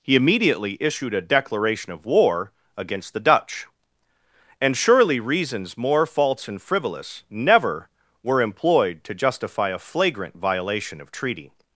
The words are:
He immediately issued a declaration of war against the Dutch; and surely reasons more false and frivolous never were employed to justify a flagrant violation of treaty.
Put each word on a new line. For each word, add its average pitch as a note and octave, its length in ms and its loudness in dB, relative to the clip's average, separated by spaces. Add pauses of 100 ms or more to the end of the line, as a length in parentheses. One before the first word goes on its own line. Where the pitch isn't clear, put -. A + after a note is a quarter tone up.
He C3+ 140 2
immediately C3 640 2
issued C#3 340 -4
a G2 80 -2
declaration A2 680 -2
of D#2+ 140 -14
war G#2+ 460 2 (260)
against G2 360 -8
the A2+ 60 -6
Dutch; - 480 2 (920)
and C3+ 160 2
surely A3 440 4
reasons A#2+ 580 -6
more C#3+ 280 2
false C#3 420 -2
and G2+ 140 -10
frivolous A2 680 -6
never A#2 600 2 (340)
were B2+ 180 2
employed G#2+ 600 2
to G#2+ 100 -10
justify G#2+ 560 -2
a F#2 100 -6
flagrant D3 580 -4
violation F#2+ 640 -4
of C#2+ 100 -18
treaty. F2 400 -10 (240)